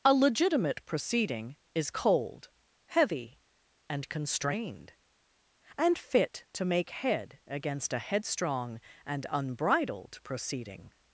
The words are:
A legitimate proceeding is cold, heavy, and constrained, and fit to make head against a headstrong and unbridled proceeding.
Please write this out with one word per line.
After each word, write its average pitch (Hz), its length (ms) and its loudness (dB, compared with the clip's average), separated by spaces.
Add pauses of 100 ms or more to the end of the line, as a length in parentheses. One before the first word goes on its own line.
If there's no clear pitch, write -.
A 277 120 8
legitimate 269 680 4
proceeding 143 720 -2 (180)
is 156 160 0
cold, - 580 0 (380)
heavy, 147 520 0 (520)
and 143 180 -4
constrained, 151 880 -4 (800)
and 339 220 4
fit - 560 0
to 190 100 -4
make 175 240 2
head 156 580 -4
against 139 460 -4
a 127 60 0
headstrong 131 840 -2 (240)
and 143 260 -4
unbridled 143 920 -2
proceeding. 113 680 -8 (220)